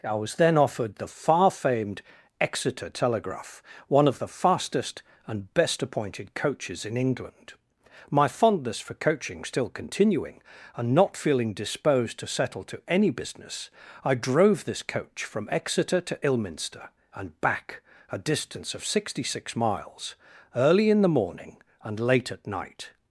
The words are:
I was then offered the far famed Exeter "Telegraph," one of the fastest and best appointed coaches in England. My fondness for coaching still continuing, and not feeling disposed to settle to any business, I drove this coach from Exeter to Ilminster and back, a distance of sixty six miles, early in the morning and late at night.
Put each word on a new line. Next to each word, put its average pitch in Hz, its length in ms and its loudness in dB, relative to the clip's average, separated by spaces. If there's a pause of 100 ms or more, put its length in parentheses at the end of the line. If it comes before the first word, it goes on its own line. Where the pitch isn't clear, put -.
I 107 120 -2
was 107 200 -4
then 165 220 6
offered 123 380 2
the 101 120 -8
far 175 440 4
famed 110 500 -2 (380)
Exeter - 500 -4
"Telegraph," - 720 -4 (260)
one 143 200 6
of 127 100 2
the - 100 -6
fastest - 760 0 (240)
and 101 260 -8
best - 300 2
appointed 101 500 -8
coaches - 520 -4
in 110 120 -4
England. 127 560 -4 (560)
My 143 180 4
fondness 147 520 2
for - 160 -12
coaching - 480 -2
still 127 260 -2
continuing, 139 720 0 (340)
and 120 200 0
not 185 200 4
feeling 123 380 0
disposed 117 640 0
to - 200 -8
settle 117 260 -2
to - 240 -12
any 185 240 4
business, - 580 -12 (320)
I 135 120 0
drove 139 500 4
this - 180 -6
coach - 440 -8
from - 260 -8
Exeter 170 480 0
to 170 220 -6
Ilminster 110 680 -2 (240)
and 95 260 -12
back, - 400 -2 (300)
a 107 80 -6
distance 107 560 -6
of 98 100 -12
sixty - 380 -4
six - 340 -8
miles, 107 580 -2 (400)
early 180 360 4
in 208 100 6
the 175 160 4
morning - 400 -2 (260)
and 107 160 -6
late 123 320 2
at - 160 -12
night. 90 440 -10 (200)